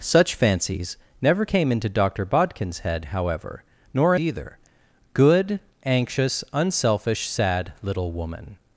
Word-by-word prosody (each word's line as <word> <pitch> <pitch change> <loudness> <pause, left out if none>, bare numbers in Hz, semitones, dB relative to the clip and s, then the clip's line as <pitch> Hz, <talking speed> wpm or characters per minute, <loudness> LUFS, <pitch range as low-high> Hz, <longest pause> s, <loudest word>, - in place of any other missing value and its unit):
Such 170 +1 +5
fancies 95 -4 0 0.2
never 170 +11 +3
came 185 - +1
into 110 -1 -2
Doctor 100 0 0
Bodkin's 95 - 0
head, 80 -2 -5
however, 90 -4 -5 0.3
nor 165 +7 +4
either 160 -2 -5 0.6
good, 185 +9 +4 0.2
anxious, 130 0 0
unselfish, 120 - 0
sad, 90 -6 -1
little 95 -3 -4
woman! 85 +5 -10
115 Hz, 115 wpm, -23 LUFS, -, 0.6 s, Such